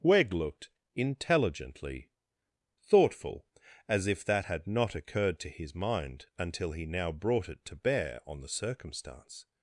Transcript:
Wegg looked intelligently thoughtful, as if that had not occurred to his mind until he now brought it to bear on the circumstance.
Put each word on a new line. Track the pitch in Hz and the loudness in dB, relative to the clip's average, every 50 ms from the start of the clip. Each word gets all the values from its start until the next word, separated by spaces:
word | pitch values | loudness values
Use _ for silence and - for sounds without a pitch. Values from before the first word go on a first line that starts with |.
Wegg | - 165 196 202 160 101 92 | 8 8 6 6 6 4 0
looked | 85 80 73 - _ - - _ _ _ _ _ | -2 -2 -2 -4 _ -20 -20 _ _ _ _ _
intelligently | - 127 135 139 _ - - 170 160 127 90 71 - 67 65 67 - - 71 67 64 65 _ _ _ _ _ _ _ _ _ _ _ _ _ _ _ _ | -2 -2 -2 -2 _ 0 2 4 4 4 2 -2 -4 -12 -12 -12 -10 -8 -8 -8 -8 -12 _ _ _ _ _ _ _ _ _ _ _ _ _ _ _ _
thoughtful, | - - 202 165 117 - - - - - - _ _ _ - _ - - - _ | 8 8 8 8 8 4 -4 -8 -8 -8 -8 _ _ _ -20 _ -20 -20 -20 _
as | - 110 101 92 | 0 0 2 2
if | 104 98 - - | 0 -2 0 0
that | - 104 101 95 | 0 0 0 0
had | - 90 80 80 | -2 -4 -4 -4
not | 98 104 117 117 110 - | -2 0 0 0 0 -2
occurred | 78 - - - 104 101 95 87 - | -8 -10 -4 -2 2 2 2 0 -2
to | - 78 | -8 -14
his | - - 82 73 69 | -10 -10 -10 -8 -6
mind | 85 98 113 117 95 73 67 64 69 - _ _ - | -4 -2 0 0 -2 -2 -6 -10 -14 -18 _ _ -6
until | 90 85 82 - 92 82 | -6 -6 -4 -4 -4 -4
he | 76 82 80 | -4 -6 -6
now | 78 82 90 90 85 | -4 -4 -2 -2 -4
brought | 78 78 98 110 123 117 92 - | -4 -2 -2 0 0 0 -2 -4
it | - - _ | -14 -14 _
to | - - | -18 -18
bear | 73 - 123 139 120 82 69 58 60 _ | -4 -2 0 0 0 -2 -4 -8 -10 _
on | - 73 71 | -12 -12 -12
the | 65 65 | -10 -8
circumstance. | - - 101 117 131 - - - - - - - 64 67 - _ - - - _ _ _ | -8 -6 -4 -6 -6 -8 -10 -12 -12 -12 -14 -14 -16 -16 -18 _ -20 -20 -20 _ _ _